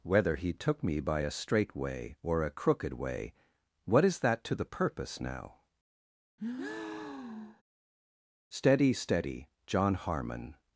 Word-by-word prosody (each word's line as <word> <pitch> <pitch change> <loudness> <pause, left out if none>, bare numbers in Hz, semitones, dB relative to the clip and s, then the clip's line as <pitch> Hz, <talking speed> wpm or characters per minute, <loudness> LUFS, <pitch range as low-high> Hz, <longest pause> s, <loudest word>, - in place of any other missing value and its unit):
Whether 95 -2 +4
he 90 +2 -2
took 150 - -2
me 75 -4 0
by 75 +1 0
a 75 0 -1
straight 105 +5 0
way 65 -3 -6
or 85 -1 +1
a 75 - -1
crooked - - +1
way, 65 0 -6 0.5
what 115 - +7
is 190 -3 +3
that 115 -3 +2
to - - -1
the - - -3
purpose - - -3
now? 65 0 -8 2.9
Steady 140 -1 +6
Steady, 65 - -2 0.2
John 100 +1 +3
Harmon. - - -5
80 Hz, 130 wpm, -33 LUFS, 65-105 Hz, 2.9 s, what